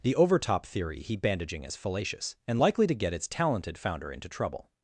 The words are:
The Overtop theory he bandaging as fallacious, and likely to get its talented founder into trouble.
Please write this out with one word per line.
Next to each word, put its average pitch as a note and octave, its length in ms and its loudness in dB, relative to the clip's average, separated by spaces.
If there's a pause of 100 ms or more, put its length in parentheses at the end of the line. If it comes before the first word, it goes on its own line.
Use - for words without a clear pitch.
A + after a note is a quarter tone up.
The B2 120 2
Overtop D#3+ 500 4
theory E2 360 -4
he A2 140 -4
bandaging F2 480 -2
as C#2 120 -10
fallacious, - 600 -6 (120)
and A#2 120 0
likely G3+ 300 6
to E3 80 2
get F#2+ 180 0
its E2 140 -6
talented F#2 500 -2
founder D2+ 360 -4
into F2 160 -10
trouble. D2+ 400 -4 (140)